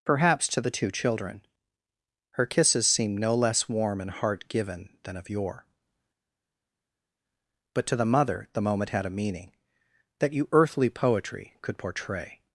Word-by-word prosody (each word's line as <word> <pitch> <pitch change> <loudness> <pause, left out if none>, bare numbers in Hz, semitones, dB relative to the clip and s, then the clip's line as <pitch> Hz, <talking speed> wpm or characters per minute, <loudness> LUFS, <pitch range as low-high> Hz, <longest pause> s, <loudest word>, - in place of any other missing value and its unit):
Perhaps 160 +3 +4
to 130 - 0
the 125 0 -2
two 115 -4 -2
children 105 -4 -3 0.9
her 125 - 0
kisses 125 -6 +5
seemed 105 -3 +3
no 110 +1 +1
less 115 -1 +3
warm 110 -4 -2
and 95 +1 -8
heart 100 0 -4
given 95 -4 -6
than 95 -1 -10
of 90 +3 -14
yore, 100 -3 -6 2.1
but - - -1
to 130 - 0
the 120 - +1
mother 135 +6 +1
the 115 - -2
moment 105 -1 -1
had 100 -2 -2
a 95 - -5
meaning 95 -2 -6 0.7
that 145 0 +1
you 145 0 -1
earthly 155 -5 +5
poetry 115 -5 -2
could - - -7
portray. - - -8
110 Hz, 155 wpm, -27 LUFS, 100-125 Hz, 2.1 s, kisses